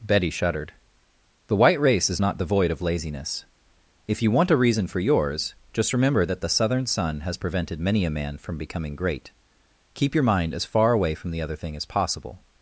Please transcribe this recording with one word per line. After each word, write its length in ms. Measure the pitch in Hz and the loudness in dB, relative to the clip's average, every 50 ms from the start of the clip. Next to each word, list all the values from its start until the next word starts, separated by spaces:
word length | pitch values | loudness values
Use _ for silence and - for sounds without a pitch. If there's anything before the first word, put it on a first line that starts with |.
Betty 300 | - 101 101 101 90 82 | 0 2 2 2 2 0
shuddered. 420 | - - 95 87 78 76 76 - - _ _ _ _ _ _ _ _ _ _ _ _ _ _ | -2 0 -2 0 0 -2 -8 -10 -14 _ _ _ _ _ _ _ _ _ _ _ _ _ _
"The 80 | _ 113 | _ 4
white 240 | 98 117 151 180 143 | 6 6 6 6 4
race 300 | 147 131 123 90 - - | 2 2 2 2 0 -2
is 120 | 90 78 | 0 0
not 180 | 101 98 - | 0 0 0
devoid 340 | - 92 78 101 98 92 82 | -2 -2 0 2 2 4 2
of 100 | 82 71 | 0 0
laziness. 640 | 87 85 85 85 80 78 73 67 69 - - - - _ _ _ _ _ _ _ _ _ _ _ _ | 0 -2 -2 -2 -4 -6 -8 -8 -8 -10 -10 -10 -12 _ _ _ _ _ _ _ _ _ _ _ _
If 140 | - 107 - | -4 -2 0
you 100 | 117 107 | 2 2
want 200 | 107 139 180 180 | 4 4 4 4
a 60 | 170 | 4
reason 300 | 127 127 120 107 110 95 | 4 4 4 4 2 -2
for 140 | 85 - 92 | -2 -2 -2
yours, 540 | 92 120 147 110 76 71 73 80 - - - _ _ _ - | 0 2 2 2 2 0 -2 -4 -8 -10 -12 _ _ _ -2
just 200 | - 107 - - | -2 -2 0 2
remember 320 | 123 131 139 147 107 90 | 2 2 2 4 2 2
that 140 | 80 92 - | 2 0 -4
the 100 | - 82 | -4 -4
Southern 360 | - - 113 110 123 131 131 | 0 0 0 0 0 -2 -2
sun 360 | - - - 87 80 76 73 | -2 -2 -2 -2 -2 -4 -4
has 160 | 76 90 87 | -6 -6 -6
prevented 420 | - - 87 78 92 85 - 87 78 | -4 -6 -4 -2 -2 -2 -4 -4 -2
many 260 | 85 95 107 107 90 | 0 0 2 2 0
a 40 | 82 | 0
man 280 | 76 76 73 71 73 | -2 -2 -4 -6 -8
from 200 | 71 - - 87 | -10 -8 -8 -8
becoming 380 | 73 78 - - 87 80 73 73 | -8 -8 -8 -6 -6 -6 -6 -6
great. 360 | 71 90 90 76 64 _ - _ _ _ _ _ _ _ _ _ _ _ _ _ | -4 -2 -2 -2 -4 _ -18 _ _ _ _ _ _ _ _ _ _ _ _ _
Keep 200 | - 139 139 - | -2 -2 0 2
your 80 | 160 135 | 2 2
mind 300 | 117 101 92 85 80 67 | 4 2 2 2 0 -2
as 100 | 82 - | -6 -8
far 300 | - - 110 110 117 120 | -2 2 2 4 4 4
away 220 | 107 92 80 80 | 2 2 0 -2
from 160 | - - 87 | -4 -6 -6
the 100 | 82 82 | -4 -4
other 160 | 80 76 78 | -4 -4 -6
thing 180 | - - 80 76 | -8 -8 -10 -8
as 100 | 76 - | -10 -12
possible." 560 | _ - 101 92 - - - 64 - - - _ _ _ _ | _ -2 -2 -2 -2 -4 -8 -10 -14 -16 -16 _ _ _ _